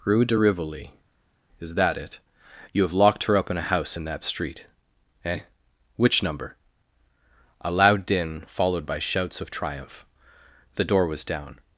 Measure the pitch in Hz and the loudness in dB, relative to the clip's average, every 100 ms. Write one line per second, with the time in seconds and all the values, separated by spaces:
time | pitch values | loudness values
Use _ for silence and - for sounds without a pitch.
0 | - 110 120 113 107 87 78 76 - _ | 2 2 4 4 4 2 -6 -10 -14 _
1 | _ _ _ _ _ _ 82 85 90 73 | _ _ _ _ _ _ -6 0 0 0
2 | 76 - _ _ - - - 101 92 90 | -10 -16 _ _ -20 -20 -4 0 2 6
3 | 104 104 - 101 - 90 85 90 78 82 | 6 4 0 0 0 -4 -2 -2 -2 -4
4 | 78 76 - - 76 - - _ _ _ | -4 -6 -6 -4 -6 -8 -20 _ _ _
5 | _ _ 85 87 - _ _ _ _ - | _ _ -6 -6 -10 _ _ _ _ 0
6 | 120 - 85 73 - - _ _ _ _ | 2 2 -2 -6 -10 -16 _ _ _ _
7 | _ _ _ _ _ _ 87 90 98 104 | _ _ _ _ _ _ -4 4 6 4
8 | 90 92 82 78 - - 92 90 76 76 | 2 0 0 -8 -12 -2 0 0 -4 -6
9 | - 95 90 - 92 - 82 71 65 - | -2 -2 -2 -6 -8 -8 -8 -8 -14 -20
10 | _ _ _ _ - _ _ - 92 98 | _ _ _ _ -20 _ _ -4 2 2
11 | 87 78 - 78 69 71 _ | 2 -2 -6 -8 -8 -18 _